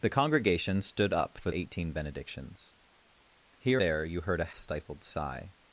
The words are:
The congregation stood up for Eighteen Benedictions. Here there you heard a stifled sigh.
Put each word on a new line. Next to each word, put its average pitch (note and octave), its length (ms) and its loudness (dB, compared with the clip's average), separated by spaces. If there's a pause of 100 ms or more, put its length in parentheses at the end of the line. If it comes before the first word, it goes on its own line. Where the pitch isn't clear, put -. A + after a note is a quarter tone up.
The A2 80 2
congregation G2+ 720 4
stood G2+ 320 0
up E2 240 0
for - 160 -2
Eighteen E2+ 380 -4
Benedictions. C#2+ 840 -8 (800)
Here C3 240 2
there D#2+ 280 4
you E2 160 -4
heard E2+ 180 0
a D#2+ 160 -2
stifled - 480 -8
sigh. D2 500 -6 (200)